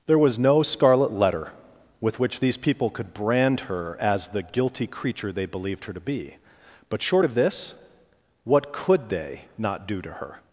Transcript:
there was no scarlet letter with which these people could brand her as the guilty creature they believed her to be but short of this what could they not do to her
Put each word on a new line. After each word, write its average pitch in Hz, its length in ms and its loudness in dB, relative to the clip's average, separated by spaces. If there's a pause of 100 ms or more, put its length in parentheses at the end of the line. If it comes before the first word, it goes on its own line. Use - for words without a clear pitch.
there 156 100 6
was 135 220 4
no 143 240 4
scarlet 135 500 4
letter 95 420 0 (480)
with 113 180 0
which 123 200 -2
these 131 180 0
people 131 320 0
could 101 240 -8
brand 123 480 2
her 85 380 -6
as 101 300 0
the 104 140 -4
guilty 127 440 -2
creature 110 460 -6
they 92 140 -4
believed 95 400 -8
her 101 80 -10
to 90 60 -10
be 87 360 -8 (540)
but 107 120 -2
short 185 240 2
of 131 100 0
this 131 400 0 (720)
what 139 300 2
could 151 360 0
they 76 360 -6 (120)
not 98 300 -4
do 98 140 -4
to 80 120 -12
her - 260 -14 (120)